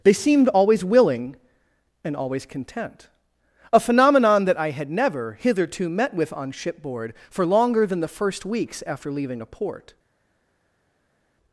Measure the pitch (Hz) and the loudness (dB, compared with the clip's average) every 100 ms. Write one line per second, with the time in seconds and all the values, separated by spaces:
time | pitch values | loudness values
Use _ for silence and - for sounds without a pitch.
0 | 196 208 294 294 247 190 196 220 185 247 | 4 4 2 4 4 4 4 2 4 4
1 | 196 120 123 143 _ _ _ _ _ _ | 4 0 -6 -14 _ _ _ _ _ _
2 | 160 143 131 131 - 143 123 233 214 _ | -10 -6 -6 -6 -8 -12 -10 -12 -12 _
3 | _ _ _ _ _ _ _ 226 - 240 | _ _ _ _ _ _ _ 2 4 4
4 | 269 277 220 208 185 165 156 135 139 170 | 6 6 4 4 2 -2 -4 -6 -6 -2
5 | 269 143 113 107 247 190 170 - 175 180 | -2 -2 -10 -4 -2 0 -4 -4 -6 -4
6 | 254 180 151 151 135 - 175 - 147 120 | -4 -4 -6 -6 -12 -10 -10 -10 -12 -10
7 | 113 - _ - 175 208 240 226 214 180 | -12 -14 _ -4 2 2 2 0 0 -2
8 | 156 - 202 185 190 226 160 - - 143 | -6 -4 -6 -6 -8 -6 -6 -8 -12 -10
9 | 147 143 139 120 110 - 196 - - _ | -8 -8 -8 -10 -12 -10 -10 -10 -20 _
10 | _ _ _ _ _ _ _ _ _ _ | _ _ _ _ _ _ _ _ _ _
11 | _ _ _ _ _ | _ _ _ _ _